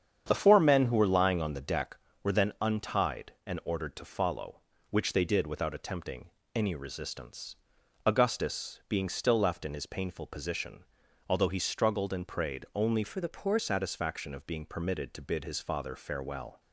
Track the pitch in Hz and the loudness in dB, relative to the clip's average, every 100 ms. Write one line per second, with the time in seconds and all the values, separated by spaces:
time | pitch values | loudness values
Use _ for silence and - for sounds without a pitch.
0 | _ _ - - 196 208 156 139 123 117 | _ _ -2 4 8 10 10 6 6 4
1 | 101 92 95 90 78 71 71 80 67 - | 6 6 4 4 0 -4 -2 -2 -2 -10
2 | _ _ 101 98 101 - 110 107 - 101 | _ _ 0 2 0 0 -2 -2 -2 0
3 | 85 60 - _ - 87 - 82 76 - | 0 -2 -12 _ -8 -6 -4 -4 -4 -10
4 | 78 - 90 62 50 - _ _ _ 104 | -14 -2 -2 -2 -10 -14 _ _ _ 0
5 | - 98 87 101 73 78 80 76 - 90 | 2 0 2 2 0 -2 -4 -4 -8 -8
6 | - 65 69 _ _ 117 104 78 67 - | -6 -12 -14 _ _ -2 -2 -4 -8 -8
7 | 76 - 60 - - - _ _ _ _ | -10 -10 -14 -14 -16 -16 _ _ _ _
8 | - 107 123 - 76 - - - _ 101 | 0 4 2 2 -4 -4 -10 -16 _ -2
9 | 92 - - 117 98 - 76 73 - - | -2 -2 2 2 2 -2 -8 -8 -8 -6
10 | 92 - 76 76 76 82 - 50 - _ | -6 -8 -10 -8 -6 -6 -8 -12 -20 _
11 | _ _ - 90 92 92 - - 110 104 | _ _ -2 2 2 0 -4 0 2 2
12 | 98 92 90 - 78 65 - - 113 113 | -2 -4 -4 -4 -4 -4 -8 -2 0 0
13 | 104 - 170 - 196 220 - 95 92 - | -2 -6 -8 -6 -2 -2 0 -2 -2 -2
14 | 80 - 73 69 - 80 76 85 87 92 | -4 -4 -10 -10 -6 -8 -6 -4 -2 -4
15 | 69 - 69 82 78 76 - 76 65 65 | -6 -10 -4 -4 -2 -8 -4 -4 -4 -10
16 | - 69 67 69 57 - _ | -6 -6 -6 -8 -10 -16 _